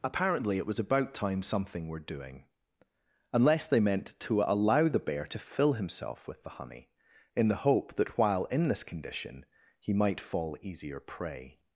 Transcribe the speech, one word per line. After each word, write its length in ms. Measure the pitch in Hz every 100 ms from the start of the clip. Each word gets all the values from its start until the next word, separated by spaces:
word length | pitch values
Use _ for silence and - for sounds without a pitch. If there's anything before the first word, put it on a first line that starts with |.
Apparently 540 | 135 - 190 175 107 95
it 80 |
was 140 | 92 107
about 340 | 101 135 135
time 300 | - 101 95
something 440 | - 101 95 87 80
were 120 | 80
doing, 460 | 76 73 65 67 67 _ _ _ _ _ _ _ _
unless 340 | 120 131 156 -
they 120 | 123
meant 400 | 104 98 - -
to 200 | - 107
allow 460 | - 104 104 131 160
the 180 | 123
bear 200 | - 73
to 120 | 73 -
fill 360 | - - 147
himself 540 | 117 92 - - - -
with 160 | -
the 180 | - -
honey, 280 | 62 62 - _ _ _ _
in 140 | - 110
the 120 | 98
hope 320 | 143 117 -
that 240 | - 107 -
while 280 | 107 92
in 220 | 95 139 165
this 160 | -
condition 600 | - 82 69 - - 65 - _ _ _
he 140 | -
might 260 | 101 104 90
fall 380 | - 90 80 76
easier 400 | 98 82 73 69
prey. 600 | - - 85 67 65 _ _